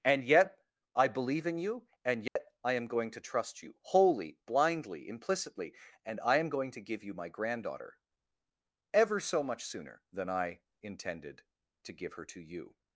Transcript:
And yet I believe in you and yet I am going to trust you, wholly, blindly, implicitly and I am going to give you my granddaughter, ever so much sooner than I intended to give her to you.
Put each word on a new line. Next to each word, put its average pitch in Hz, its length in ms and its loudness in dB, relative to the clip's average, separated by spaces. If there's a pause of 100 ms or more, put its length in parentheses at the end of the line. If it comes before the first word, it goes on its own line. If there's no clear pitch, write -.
And 135 200 4
yet 160 360 6 (360)
I 131 120 6
believe 131 400 -2
in 170 100 -2
you 214 300 -4 (180)
and 120 180 0
yet - 220 -6 (180)
I 123 100 0
am 120 140 -2
going 113 240 0
to 113 100 -12
trust - 420 -4
you, - 180 -16
wholly, 160 640 4
blindly, 135 640 0
implicitly 113 680 -4 (300)
and 110 160 -6
I 123 160 4
am 160 120 2
going 135 220 -2
to 117 100 -12
give 104 220 -6
you 101 100 -10
my 87 160 -8
granddaughter, 107 680 -6 (960)
ever 208 260 4
so 165 240 0
much 127 200 -4
sooner 71 380 -12 (100)
than 92 180 -4
I 90 320 -2 (200)
intended 85 600 -10 (400)
to - 100 -14
give - 200 -8
her 82 120 -12
to - 160 -16
you. 80 340 -12 (200)